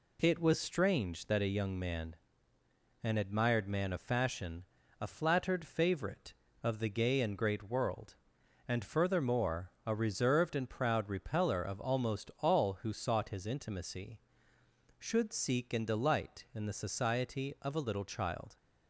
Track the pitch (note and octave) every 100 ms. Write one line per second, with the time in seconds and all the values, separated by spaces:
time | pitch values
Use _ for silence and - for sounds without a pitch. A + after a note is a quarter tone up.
0 | _ - E3 E3+ E3 D#3 - - F#3+ E3+
1 | F#2 E2+ - G#2+ G2+ G2 G2 F#2 F#2 E2
2 | E2 E2 _ _ _ _ _ _ _ _
3 | A2+ A2 G2 G#2+ A#2 A2+ G2 G2+ G2 F2+
4 | - B2 B2+ - F2+ E2+ F2+ _ _ _
5 | A2 - D#3 F3 F#3+ F#3 D#3 - E3+ E3
6 | G#2 - - - _ _ A#2 A2 A2 G2+
7 | A#2 C3+ A2+ G2 A2 G#2 G2+ B2+ A2 -
8 | - - _ _ _ _ - A#2+ - D3+
9 | F3+ F#3 B2+ B2 F#2+ E2 F2+ _ - G#2+
10 | A2 G2 B2 D3+ E3+ C#3+ B2+ - B2 A2+
11 | G#2 G2 - D#3+ F3+ F#2 F#2 G2+ C3 C3
12 | A#2 G#2 - - D#3 F3+ G#2 F#2+ A2 G#2
13 | - A2+ - G2 G2+ C#3 - F#2+ - F#2
14 | G2+ A2 _ _ _ _ _ _ _ _
15 | - A3+ G#3+ - - B2 B2 A2+ A2 A2
16 | C#3 B2+ - - - A2 G#2 - G#2+ -
17 | A#2+ A#2+ B2+ C#3 C3+ - C#3+ D3+ B2 G2+
18 | G2 - F#2 - - - _ _